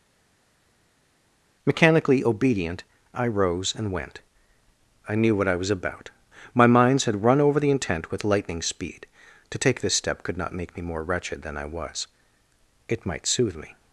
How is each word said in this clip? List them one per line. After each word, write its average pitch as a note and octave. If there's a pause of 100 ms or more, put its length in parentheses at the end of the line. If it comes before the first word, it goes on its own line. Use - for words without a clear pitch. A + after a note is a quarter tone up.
(1700)
Mechanically D3
obedient, G#2 (280)
I B2
rose F#2+
and G#2+
went. C#2 (880)
I G#2+
knew A2
what G2
I F2+
was F#2+
about; D#2+ (440)
my A#2+
minds B2
had G#2
run C3
over D3
the C#3+
intent G2
with F#2+
lightning G2+
speed. - (440)
To -
take -
this F#2+
step -
could F2
not E2+
make F2
me F2+
more E2
wretched E2
than D2+
I C#2+
was; D2+ (800)
it -
might D2
soothe G#2+
me. - (180)